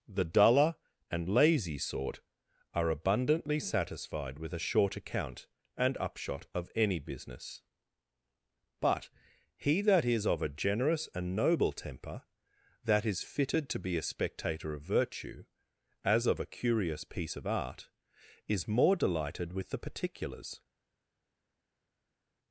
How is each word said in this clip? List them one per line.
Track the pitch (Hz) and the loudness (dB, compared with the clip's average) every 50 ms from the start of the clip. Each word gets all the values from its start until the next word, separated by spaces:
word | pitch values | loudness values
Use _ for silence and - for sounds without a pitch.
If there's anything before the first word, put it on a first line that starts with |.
| _ | _
The | - 95 98 90 | -4 -2 -2 -2
duller | 82 - 107 101 113 123 139 147 165 165 _ _ _ _ _ _ _ | 2 6 6 6 8 8 6 4 2 0 _ _ _ _ _ _ _
and | - 85 85 87 | -4 -4 -2 2
lazy | 101 120 147 165 170 135 90 87 76 | 4 4 6 6 4 2 0 -2 -4
sort | 69 - - - 67 67 65 - - _ _ _ _ _ _ _ _ _ _ - | -4 -6 -4 -4 -2 -2 -4 -6 -8 _ _ _ _ _ _ _ _ _ _ -2
are | 87 85 82 | 0 2 2
abundantly | 80 73 _ 95 101 120 127 127 156 165 - - 151 156 | 0 2 _ 2 2 2 4 2 2 0 2 -2 -2 -2
satisfied | 147 - - 98 87 - 82 78 - - - 76 71 67 67 76 | -2 0 0 0 0 -2 -6 -10 -8 -6 -6 -4 -4 -6 -6 -6
with | 80 78 87 | -6 -6 -4
a | 82 | -4
short | - - - 110 101 95 - | -4 0 2 4 4 4 0
account | 101 - - - 110 80 64 62 - - _ _ _ _ _ _ | -6 -8 -4 -4 -4 -4 -4 -8 -12 -16 _ _ _ _ _ _
and | - 127 131 135 | -2 0 0 0
upshot | - - - _ - - - 69 71 - _ _ | 0 -4 -4 _ -6 -6 -6 -6 -6 -8 _ _
of | 90 87 - - | -6 -6 -4 0
any | 113 110 101 92 80 | 0 2 2 2 -2
business. | 73 76 69 64 - - 62 - - - - - _ _ _ _ _ _ _ _ _ _ _ _ _ _ _ _ _ _ _ _ _ _ _ _ | -2 -6 -8 -8 -8 -12 -12 -12 -12 -14 -16 -16 _ _ _ _ _ _ _ _ _ _ _ _ _ _ _ _ _ _ _ _ _ _ _ _
But | - 143 104 - - - _ _ _ - _ _ _ _ _ | 0 0 0 0 -4 -14 _ _ _ -20 _ _ _ _ _
he | _ - 143 151 190 | _ 0 0 2 2
that | 202 208 196 170 139 | 4 4 4 4 4
is | 120 117 110 101 | 4 2 2 4
of | 101 87 78 | 2 2 2
a | 80 73 | 0 -4
generous | 71 - - 98 101 113 127 151 165 151 - - - | -2 0 0 0 2 2 2 0 0 0 -4 -6 -4
and | 90 90 90 92 | -2 -2 0 0
noble | 101 120 151 175 139 98 78 | 2 2 2 4 4 2 0
temper, | 71 - - 76 65 - - 78 80 117 _ _ _ _ _ _ _ _ _ _ _ _ _ | 0 -2 -8 -8 -10 -8 -10 -10 -10 -10 _ _ _ _ _ _ _ _ _ _ _ _ _
that | 113 107 107 101 | 2 2 4 4
is | 113 98 - - | 0 -2 -2 -6
fitted | - - - 143 - - 165 151 - | -6 -2 -2 0 2 0 -2 -2 -2
to | - - | -6 -4
be | 87 92 87 | -2 0 -2
a | 80 | -2
spectator | - - - - 95 85 _ - - 92 80 78 - 78 76 | -2 -4 -2 -2 -2 -2 _ -4 -4 -4 -4 -2 -4 -6 -6
of | 73 | -6
virtue, | 73 90 101 120 135 - - - - 60 55 - 101 _ _ _ _ _ _ _ _ _ _ _ - | -4 0 2 2 2 0 -4 -10 -10 -10 -12 -12 -16 _ _ _ _ _ _ _ _ _ _ _ 0
as | 98 107 120 117 | 2 2 4 4
of | 117 90 76 | 2 2 0
a | 76 | -2
curious | _ - - - 120 117 110 95 80 78 - - | _ -6 -2 0 2 2 2 2 0 -2 -4 -8
piece | _ - 98 82 76 - | _ -6 -6 -4 -4 -6
of | 78 67 | -6 -4
art, | 95 113 98 69 64 69 - - _ _ _ _ _ _ _ - - - _ _ | -2 -2 -2 -2 -4 -8 -12 -18 _ _ _ _ _ _ _ -20 -20 -20 _ _
is | - 110 92 - | -2 -2 -2 0
more | 113 107 117 139 180 196 | 0 2 4 4 4 4
delighted | 175 - 101 87 80 76 73 - - 87 85 90 | 2 2 0 2 0 -2 -2 -4 -4 -6 -4 -4
with | 95 95 - | -6 -4 -4
the | - | -6
particulars. | 123 - - - - - - _ - - 69 65 64 - - - - _ _ _ _ _ _ _ _ _ _ _ _ _ _ _ _ _ _ _ _ _ _ _ _ _ _ _ _ _ _ _ _ _ _ _ _ _ _ | -6 -6 -8 -6 -4 -6 -6 _ -6 -6 -6 -6 -10 -12 -14 -14 -16 _ _ _ _ _ _ _ _ _ _ _ _ _ _ _ _ _ _ _ _ _ _ _ _ _ _ _ _ _ _ _ _ _ _ _ _ _ _